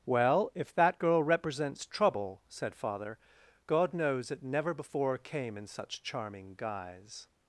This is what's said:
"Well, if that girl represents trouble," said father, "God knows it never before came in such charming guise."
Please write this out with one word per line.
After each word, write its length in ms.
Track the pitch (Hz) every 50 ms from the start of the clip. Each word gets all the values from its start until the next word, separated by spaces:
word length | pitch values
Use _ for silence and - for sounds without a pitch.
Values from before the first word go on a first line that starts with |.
| _
"Well, 460 | - 127 120 120 127 143 185 220 - _
if 180 | 180 147 - -
that 240 | - 170 175 - _
girl 240 | - 165 170 165 147
represents 640 | 151 165 165 - 165 135 131 147 143 143 - -
trouble," 560 | _ - - 208 196 - 202 202 190 95 - _
said 280 | _ - - 147 131 -
father, 420 | - - 113 101 101 104 104 113 _ _ _ _ - - - _ _ _
"God 280 | - 156 160 180 175 -
knows 360 | 170 160 143 135 127 120 -
it 120 | 139 - 135
never 300 | 131 135 151 160 175 165
before 440 | 143 143 - - 147 139 135 131
came 380 | 123 _ - - 147 131 117 107
in 100 | 104 104
such 360 | 101 - - 101 _ - - _
charming 520 | - - 127 110 104 101 98 95 95 95
guise." 720 | - 120 110 104 98 90 90 90 92 98 110 - - - _ _ _ _